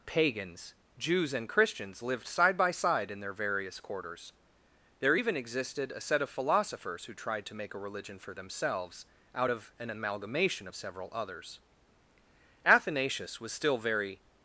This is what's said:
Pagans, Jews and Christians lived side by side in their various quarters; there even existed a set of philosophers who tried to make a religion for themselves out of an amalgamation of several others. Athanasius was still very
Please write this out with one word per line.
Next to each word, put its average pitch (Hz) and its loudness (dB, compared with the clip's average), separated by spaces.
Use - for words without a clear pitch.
Pagans, 104 0
Jews 160 2
and 113 -4
Christians 113 2
lived 120 -2
side 180 4
by 180 4
side 135 2
in 101 -8
their 101 -6
various 98 -2
quarters; 85 -10
there 139 6
even 220 2
existed 127 -4
a - -8
set 147 2
of 131 -2
philosophers 131 0
who 117 -12
tried 107 -4
to 110 -10
make 107 -8
a 101 -8
religion 101 -8
for 95 -12
themselves 95 -4
out 123 4
of 113 -2
an 117 -6
amalgamation 107 0
of 90 -12
several 92 -6
others. 95 -6
Athanasius 143 4
was 113 -6
still 143 2
very 107 0